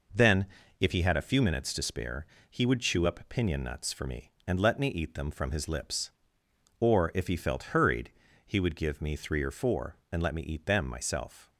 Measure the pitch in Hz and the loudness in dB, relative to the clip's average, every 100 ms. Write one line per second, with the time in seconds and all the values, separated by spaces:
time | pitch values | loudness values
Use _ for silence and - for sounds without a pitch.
0 | _ 98 117 95 98 - - _ 90 92 | _ 4 6 6 2 -8 -20 _ 0 4
1 | 90 76 - 131 110 67 - - - - | 4 2 2 2 2 0 -4 -6 -6 -6
2 | 58 64 - - _ - 123 127 - 90 | -6 -8 -10 -20 _ -2 2 2 0 2
3 | 85 - - - 110 71 64 64 - - | 2 0 -8 -2 0 0 -4 -6 -8 -6
4 | 67 62 - _ - 90 104 135 139 85 | -8 -8 -12 _ -4 2 2 2 -4 -2
5 | 78 - 71 - 67 76 76 78 - - | -6 -4 -8 -4 -4 -4 -4 -6 -6 -8
6 | - _ _ _ _ _ _ _ 117 107 | -8 _ _ _ _ _ _ _ 4 4
7 | 82 92 - 85 - 65 - 160 131 58 | 2 -2 -2 -2 -2 -4 -2 2 2 2
8 | - _ _ _ _ 101 90 80 78 71 | -6 _ _ _ _ 0 0 0 -4 -2
9 | 76 76 - 76 67 - 127 85 - - | -4 -4 -2 -2 -2 -2 -2 -2 -4 -14
10 | _ 85 85 80 78 78 - 101 65 60 | _ -2 -2 -2 -6 -6 0 0 0 -6
11 | - 69 - - - | -4 -6 -6 -16 -20